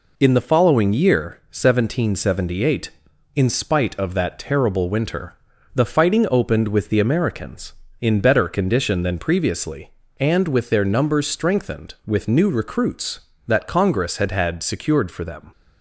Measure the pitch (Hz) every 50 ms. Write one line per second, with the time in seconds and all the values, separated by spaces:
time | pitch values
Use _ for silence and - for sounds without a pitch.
0 | _ _ _ _ 139 131 127 123 - - 160 160 185 180 147 117 104 98 101 123
1 | 175 196 147 80 76 87 - _ _ _ - - - 131 117 123 117 107 - -
2 | 117 107 98 - - 107 92 95 92 85 87 92 113 156 185 170 - - - _
3 | _ _ _ _ _ _ _ 143 131 120 - - - _ 160 151 127 104 - -
4 | 98 90 90 95 90 87 - - - - 139 143 131 107 95 95 90 87 101 110
5 | 113 - - 69 - 87 - _ _ _ _ _ _ _ - 123 117 - - 156
6 | 160 180 196 226 226 - 127 127 117 - 113 110 113 107 101 104 - - 110 104
7 | 101 117 147 175 175 117 - - - 65 73 - - - - - - - - -
8 | 120 113 110 101 98 127 139 131 92 85 - 104 92 92 110 135 - - 98 90
9 | 87 90 87 82 - - 170 190 165 110 85 - - 80 76 71 - - _ _
10 | _ _ _ _ 135 147 170 185 190 165 135 123 110 - 120 107 101 98 101 120
11 | 147 151 151 147 143 - - - - 170 196 202 - - 76 71 80 - - _
12 | _ 107 107 98 - - 110 151 202 208 147 113 104 - - 240 247 156 - -
13 | - - - - - _ _ _ _ - 113 - - - - 170 196 202 143 101
14 | 87 85 - - 104 95 92 98 87 85 85 85 - - - - - - 151 147
15 | 104 85 - - 85 87 78 76 - - _ _ _ _ _ _